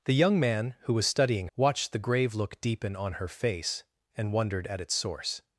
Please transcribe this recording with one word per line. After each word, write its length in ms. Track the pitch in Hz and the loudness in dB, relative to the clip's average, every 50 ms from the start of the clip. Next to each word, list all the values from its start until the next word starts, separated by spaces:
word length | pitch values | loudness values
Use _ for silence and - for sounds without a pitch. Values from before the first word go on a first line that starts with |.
| _ | _
The 100 | - 131 | 2 4
young 240 | 135 165 196 208 180 | 6 6 6 6 4
man, 380 | 135 120 113 107 110 127 127 _ - | 4 4 2 0 -2 -4 -6 _ -2
who 100 | - 117 | 0 2
was 100 | 113 101 | 2 2
studying 440 | - - - 139 123 117 98 92 87 _ | 2 4 2 4 4 2 0 -2 -6 _
watched 380 | - 131 143 139 - - - | 2 2 2 2 0 -6 -4
the 60 | - 110 | -6 -4
grave 340 | 98 120 123 127 127 123 | -2 0 2 2 2 0
look 260 | 107 107 104 - - _ | 0 -2 -4 -4 -6 _
deepen 340 | - 117 113 - - 101 98 | -2 -2 -2 0 -4 -6 -4
on 180 | 95 98 98 87 | -4 -6 -6 -4
her 140 | - 95 87 | -6 -8 -8
face, 540 | - - - 120 98 85 78 - - - - _ _ _ _ _ _ | -4 -2 -2 -2 -2 -2 -6 -6 -8 -8 -12 _ _ _ _ _ _
and 160 | - 107 104 | -6 -4 0
wondered 340 | 104 113 110 104 98 92 90 | 0 0 0 0 -2 -4 -4
at 140 | - 101 92 | -4 -8 -8
its 140 | 87 - - | -4 -4 -4
source. 480 | - - 104 80 - - - - - _ _ _ | -4 -2 -4 -6 -6 -8 -8 -8 -8 _ _ _